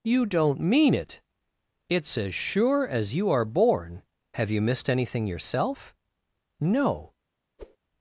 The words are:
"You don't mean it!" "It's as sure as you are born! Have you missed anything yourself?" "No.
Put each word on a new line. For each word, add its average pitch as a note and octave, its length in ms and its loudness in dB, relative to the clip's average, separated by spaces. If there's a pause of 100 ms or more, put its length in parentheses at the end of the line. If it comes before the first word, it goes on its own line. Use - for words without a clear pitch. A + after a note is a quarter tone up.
"You A#3+ 220 2
don't D#3+ 340 2
mean A3+ 340 4
it!" F2 280 -4 (680)
"It's - 280 -2
as G2 160 -2
sure C4 540 0
as A2 280 -2
you G3 140 0
are B2+ 160 2
born! A2 560 0 (320)
Have A2 160 -2
you G#2+ 120 0
missed A#2+ 280 0
anything B2 380 -2
yourself?" C3 680 -4 (680)
"No. D#3+ 540 -2 (880)